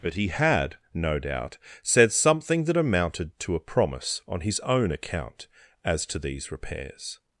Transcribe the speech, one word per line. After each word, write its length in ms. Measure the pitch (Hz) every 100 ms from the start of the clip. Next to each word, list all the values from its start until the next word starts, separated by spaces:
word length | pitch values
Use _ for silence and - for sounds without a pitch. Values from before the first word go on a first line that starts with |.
But 140 | 87
he 120 | 98 101
had, 500 | - 160 110 69 - _
no 260 | 82 80 76
doubt, 380 | 69 65 62 - - -
said 280 | - 123 113
something 540 | - 156 156 - 170
that 120 | 156 170
amounted 600 | 151 90 85 - 82 _
to 160 | -
a 40 | 85
promise 640 | - - 90 65 - - -
on 140 | 92
his 180 | 95 98
own 300 | - 127 101
account 560 | 76 - 85 58 - - - - _
as 220 | - 78 -
to 120 | -
these 320 | 73 69 -
repairs. 680 | - - 76 69 - - - _ _